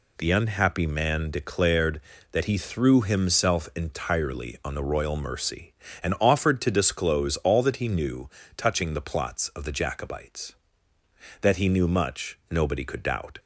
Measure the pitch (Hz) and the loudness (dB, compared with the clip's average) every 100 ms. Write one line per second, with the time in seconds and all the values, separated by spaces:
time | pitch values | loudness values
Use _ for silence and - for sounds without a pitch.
0 | _ - 80 98 113 98 95 95 82 76 | _ -4 0 2 0 0 0 2 -2 0
1 | 78 78 78 76 - - 87 82 80 76 | -2 -2 -2 -6 -6 0 2 4 2 -2
2 | - - _ 85 82 101 - - 131 131 | -14 -20 _ -4 -2 -2 -4 2 4 4
3 | 101 98 92 - 92 87 - - 80 - | 4 0 2 2 2 0 -2 -6 -6 -6
4 | - 85 73 64 60 60 73 71 69 76 | -2 -2 -2 -6 -10 -10 -8 -4 -2 0
5 | 76 76 65 64 - - - _ - - | 0 -4 -6 -6 -6 -8 -18 _ -20 -6
6 | 85 92 113 143 160 131 123 101 95 - | -4 4 6 6 4 2 2 2 2 0
7 | 87 73 71 71 90 113 131 120 120 90 | 0 2 0 0 4 4 4 0 -2 0
8 | 71 64 67 - - - 117 - 82 76 | -2 -6 -12 -18 -18 -2 -2 0 -2 -4
9 | - - 62 - - - 76 71 73 - | -4 -4 -4 -6 -8 -6 -6 -2 -2 -4
10 | - - - - - _ _ _ _ _ | -10 -12 -14 -16 -16 _ _ _ _ _
11 | _ _ - - 101 95 98 92 87 90 | _ _ -20 0 2 4 4 4 4 2
12 | 67 - - - _ 82 73 65 65 - | 0 -4 -12 -14 _ 0 0 0 -6 -4
13 | 71 58 - - | -4 -4 -8 -16